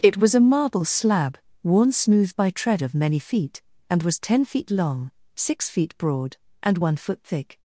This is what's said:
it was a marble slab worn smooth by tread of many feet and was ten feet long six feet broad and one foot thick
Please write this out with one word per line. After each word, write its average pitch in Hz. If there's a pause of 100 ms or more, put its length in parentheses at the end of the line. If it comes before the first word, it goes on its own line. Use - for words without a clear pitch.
it 196
was 214
a 247
marble 240
slab 165 (260)
worn 208
smooth 208
by 196
tread 196
of 131
many 151
feet 165 (260)
and 175
was 170
ten 254
feet -
long 143 (240)
six -
feet 165
broad 135 (260)
and 196
one 165
foot -
thick - (180)